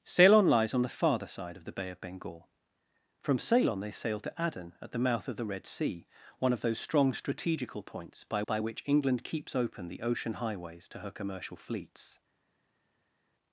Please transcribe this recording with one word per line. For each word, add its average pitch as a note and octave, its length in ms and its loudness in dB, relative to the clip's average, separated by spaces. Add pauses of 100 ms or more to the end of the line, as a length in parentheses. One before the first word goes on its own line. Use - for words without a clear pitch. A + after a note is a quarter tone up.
Ceylon G3 460 8
lies A2+ 240 6
on B2+ 80 4
the B2 80 2
farther B2 380 0
side F2 280 -8
of E2 100 -16
the F2 60 -6
Bay F#2 180 -4
of F2+ 120 -10
Bengal. F2 460 -8 (720)
From C3+ 180 2
Ceylon C3 440 2
they G#2+ 100 -4
sailed G#2+ 320 -4
to - 140 -6
Aden, G#2 440 -4
at - 120 -12
the A#2 60 -2
mouth B2 280 0
of A2+ 100 -6
the A#2+ 80 -4
Red G2 220 -6
Sea, G2+ 400 -4 (320)
one B2+ 120 4
of A#2+ 100 0
those A2+ 180 0
strong C#3 340 4
strategical C3+ 720 -4
points - 400 -12
by G#2 180 -2
by A2 180 -2
which A2 280 -4
England C3+ 380 2
keeps - 300 -6
open A2 340 -4
the F2 140 -10
ocean A#2 320 -2
highways F2 540 -6
to - 120 -12
her G2 120 -8
commercial F#2+ 440 -6
fleets. - 600 -8 (1300)